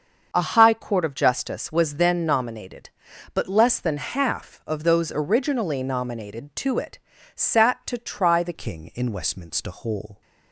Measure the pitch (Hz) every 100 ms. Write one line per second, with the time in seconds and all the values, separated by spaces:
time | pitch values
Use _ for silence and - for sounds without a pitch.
0 | _ _ _ 175 165 233 226 226 - 196
1 | 160 135 135 123 - 95 - 160 156 147
2 | 175 175 165 139 120 113 95 69 - _
3 | - - - - - 202 240 - 170 147
4 | - 269 262 104 - - - 151 160 170
5 | 160 143 151 226 269 262 185 139 131 127
6 | 123 117 104 113 143 - 277 214 90 -
7 | _ _ - - - 226 226 - - 240
8 | - - 175 170 170 - 113 82 80 -
9 | 123 98 - - 85 - 95 - 113 104
10 | - 101 _ _ _